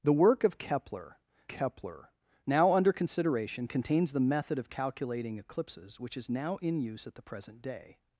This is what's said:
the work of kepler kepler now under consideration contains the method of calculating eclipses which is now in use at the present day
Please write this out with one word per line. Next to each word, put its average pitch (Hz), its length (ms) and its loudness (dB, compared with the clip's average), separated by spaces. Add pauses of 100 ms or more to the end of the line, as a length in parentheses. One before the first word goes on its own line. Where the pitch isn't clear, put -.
the 147 100 6
work 190 300 6
of 202 140 2
kepler 95 600 -6 (280)
kepler - 640 -8 (340)
now 160 260 6
under 185 220 6
consideration 127 760 -2
contains 151 460 0
the 139 80 2
method 143 360 2
of 123 120 -6
calculating 120 680 -4
eclipses 101 640 -10
which 123 160 -10
is 123 140 -8
now 147 280 -2
in 165 220 -2
use 110 260 -6
at 113 100 -12
the - 60 -16
present 107 400 -14
day 110 360 -12 (220)